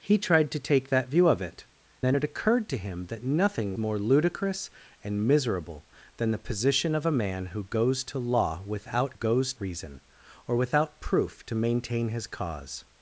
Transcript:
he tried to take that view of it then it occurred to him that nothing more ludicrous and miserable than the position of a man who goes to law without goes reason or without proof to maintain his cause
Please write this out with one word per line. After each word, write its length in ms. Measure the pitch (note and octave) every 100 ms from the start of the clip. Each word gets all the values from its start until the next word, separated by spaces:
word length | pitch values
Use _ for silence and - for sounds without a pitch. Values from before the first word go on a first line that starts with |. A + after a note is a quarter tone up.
he 140 | - G#3
tried 320 | - E3 D3+
to 100 | D3
take 300 | - C#3 C3
that 220 | C3 B2+
view 160 | D3+ F3+
of 160 | G2+
it 240 | F2 - - _ _ _
then 100 | B2+
it 120 | C3+
occurred 440 | D3 - - B3 G#3+
to 140 | A#2
him 240 | G2 F2+ F2+
that 160 | A2+
nothing 540 | B2 D3+ G3+ - G2+ F#2+
more 200 | A2 G#2+
ludicrous 760 | G#2 C#3 E3+ - G3 F#3+ - - - -
and 200 | G#2 G#2
miserable 640 | A2 D3 B2+ F#2+ D#2 D2+ - - - -
than 160 | A2+
the 160 | G#2+ -
position 480 | G2+ B2+ C3+ E3 D#3
of 100 | D#3+
a 120 | C#3
man 280 | G2+ F#2+ F#2
who 160 | G2+
goes 400 | F#2+ A2 B2 C3 -
to 120 | C3+
law 460 | A#2+ A#2+ F2 E2 G2
without 480 | G#2 - A#2 C3+
goes 400 | - A2 B2 C3 -
reason 420 | F#2+ E2+ D#2 C#2 _ _ - - -
or 100 | A#2+
without 440 | B2 D3 D#3 _
proof 440 | - F3+ F2+ -
to 100 | -
maintain 540 | A2+ A#2 A#2+ - A#2+ A2+
his 160 | A#2
cause 600 | - - F2+ D2+ C#2 - - _